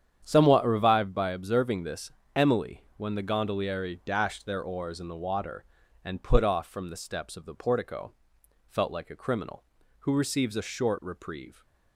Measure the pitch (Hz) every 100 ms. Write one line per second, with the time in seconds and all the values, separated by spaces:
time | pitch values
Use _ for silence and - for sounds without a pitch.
0 | _ _ - 151 151 131 123 110 113 110
1 | 98 95 95 92 95 120 123 98 82 76
2 | - _ _ 139 143 113 69 - _ -
3 | 107 104 98 107 104 98 98 95 92 87
4 | - 101 101 - - 98 90 90 87 85
5 | 87 85 90 98 90 52 _ _ _ _
6 | - 92 - 120 107 90 - 101 90 85
7 | - 92 - - 80 73 120 123 - 60
8 | - _ _ _ _ _ _ - 98 85
9 | - - - 113 82 - _ _ _ _
10 | - 139 135 143 123 107 - - 120 101
11 | 90 85 - 76 64 - _ _ _